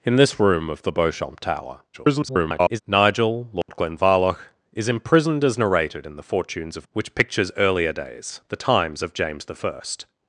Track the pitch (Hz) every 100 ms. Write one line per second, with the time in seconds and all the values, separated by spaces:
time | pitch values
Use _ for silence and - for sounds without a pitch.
0 | - 127 139 - 101 85 80 76 - 82
1 | 82 - 67 69 92 78 65 65 _ -
2 | 147 143 147 127 80 82 87 113 - 101
3 | 104 104 113 117 123 98 - - 82 82
4 | 95 95 92 92 - _ _ - 110 117
5 | - 165 156 151 143 113 110 90 78 76
6 | 76 73 - 95 82 85 82 80 _ 107
7 | - - - - 92 - 98 92 80 73
8 | 65 60 - - _ - - 113 82 76
9 | 82 - 82 76 - - 98 69 - -
10 | - _